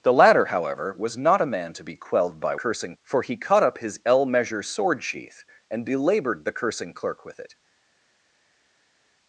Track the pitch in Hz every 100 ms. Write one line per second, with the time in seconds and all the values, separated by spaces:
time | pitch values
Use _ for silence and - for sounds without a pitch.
0 | 127 131 175 160 101 98 80 67 87 98
1 | 113 120 147 190 156 98 85 82 85 82
2 | - 107 87 80 78 73 120 104 92 82
3 | _ 131 110 120 - 208 147 - 110 95
4 | 113 131 135 123 110 107 98 - 131 -
5 | - - 60 - - _ _ 113 113 135
6 | 147 214 131 90 76 - 117 - 90 -
7 | 101 - - - - _ _ _ _ _
8 | _ _ _ _ _ _ _ _ _ _
9 | _ _